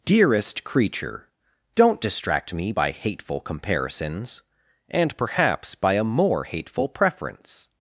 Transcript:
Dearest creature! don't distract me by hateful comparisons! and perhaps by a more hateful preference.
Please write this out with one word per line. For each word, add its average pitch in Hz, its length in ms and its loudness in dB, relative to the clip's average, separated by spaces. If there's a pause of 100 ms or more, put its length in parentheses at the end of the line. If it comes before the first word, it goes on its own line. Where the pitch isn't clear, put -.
Dearest 160 600 4
creature! - 640 -2 (460)
don't 226 260 6
distract - 540 -2
me 87 160 -2
by 76 220 0
hateful 76 500 -6
comparisons! 78 1000 -4 (440)
and 170 300 -2
perhaps - 580 -2
by 95 180 2
a 107 120 0
more 117 400 0
hateful - 420 -4
preference. - 800 -4 (200)